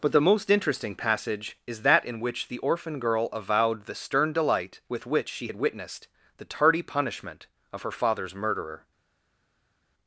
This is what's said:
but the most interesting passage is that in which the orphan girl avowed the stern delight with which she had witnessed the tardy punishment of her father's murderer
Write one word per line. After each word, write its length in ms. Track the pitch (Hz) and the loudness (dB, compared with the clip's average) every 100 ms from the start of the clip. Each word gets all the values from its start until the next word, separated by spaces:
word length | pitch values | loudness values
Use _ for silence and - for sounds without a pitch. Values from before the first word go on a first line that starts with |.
but 120 | 147 | 4
the 80 | 147 | 4
most 280 | 156 208 - | 6 4 4
interesting 460 | 202 156 131 110 | 2 2 -2 -6
passage 640 | 98 113 107 - 107 - - - | -4 -2 -2 -2 -6 -6 -12 -12
is 160 | 110 | 0
that 220 | 127 160 | 4 4
in 140 | - 117 | 2 -4
which 280 | 120 120 - | -4 -4 -8
the 100 | 123 | -4
orphan 420 | 139 170 165 147 | 0 0 -2 -2
girl 300 | 120 113 117 | 0 2 0
avowed 540 | 110 98 107 117 107 | -4 2 4 4 0
the 100 | 101 | -6
stern 380 | 101 - 135 156 | -10 0 2 2
delight 480 | 160 151 104 90 - _ | 2 2 2 0 -14 _
with 160 | 120 | -6
which 240 | 123 147 - | 0 0 0
she 200 | - | -8
had 120 | 113 | -8
witnessed 540 | 101 139 107 92 - - _ _ | -2 -4 -4 -12 -14 -18 _ _
the 100 | _ | _
tardy 360 | - - 151 165 | -14 4 4 4
punishment 680 | 170 143 131 - 92 78 - _ _ | -2 -2 -2 -6 -12 -14 -20 _ _
of 120 | 101 | -8
her 100 | 113 | -8
father's 420 | - 117 110 92 | 0 0 0 -4
murderer 500 | 95 107 98 80 78 _ _ _ _ _ _ _ _ _ _ _ _ | -4 -2 -2 -6 -10 _ _ _ _ _ _ _ _ _ _ _ _